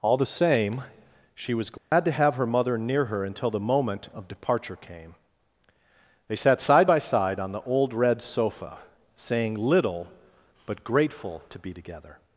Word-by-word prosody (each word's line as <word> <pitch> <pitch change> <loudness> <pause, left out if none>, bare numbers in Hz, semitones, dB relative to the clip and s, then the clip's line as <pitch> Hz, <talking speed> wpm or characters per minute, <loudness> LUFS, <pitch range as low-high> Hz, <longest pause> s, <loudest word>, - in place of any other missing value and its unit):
All 125 - +3
the 135 - +1
same 125 -8 +1 0.5
she 125 - -6
was 115 -3 -3
glad 170 +3 0
to 170 - +2
have 145 -3 +2
her 130 0 -1
mother 120 +1 0
near 130 +6 0
her 105 -4 -4
until 100 +5 -4
the 105 - -3
moment 110 -3 -1
of 105 -5 -15
departure - - -4
came. 85 -1 -19 1.1
They 110 - -4
sat 130 +3 +4
side 150 +6 +6
by 175 -3 +5
side 95 -8 0
on 95 0 -6
the 105 - -7
old 130 -1 0
red 120 0 +1
sofa, 115 -4 -4 0.4
saying 115 -2 -3
little, 105 - +1 0.6
but - - -9
grateful 145 - -1
to - - -16
be 90 - -12
together. 85 -2 -17
115 Hz, 170 wpm, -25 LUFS, 100-135 Hz, 1.1 s, side